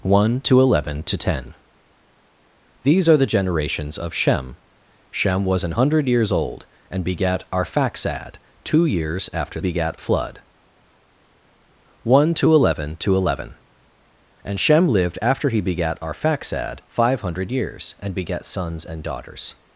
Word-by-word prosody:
One 105 +6 +3
to 130 -2 +6
eleven 75 - +2
to - - +2
ten 65 -1 -1 1.3
These 165 +7 +4
are 160 -2 +8
the 135 -2 +3
generations 75 -5 -1
of 85 -1 -6
Shem: 65 -1 0 0.5
Shem 95 0 0
was 95 -1 +1
an 85 -1 -3
hundred 140 - +2
years 120 -4 +2
old, - - -2 0.2
and 95 -1 -4
begat 90 +1 -1
Arphaxad 95 -1 -1 0.3
two 165 +2 +3
years 85 - -1
after - - -5
begat 85 -3 -2
flood: - - -3 1.6
one 145 +7 +5
to 160 - +4
eleven 80 - +2
to 95 +3 +2
eleven 95 -2 -2 0.9
And 100 -1 -5
Shem 160 +3 +5
lived 90 -7 +1
after 135 +5 +1
he 115 -3 0
begat 85 -4 -2
Arphaxad 140 - -3
five 120 +1 +1
hundred 95 +2 -5
years, 130 - -4
and 100 -1 -6
begat 90 -2 -5
sons 85 -2 -3
and 80 -1 -10
daughters. - - -6
95 Hz, 135 wpm, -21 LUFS, 85-130 Hz, 1.6 s, are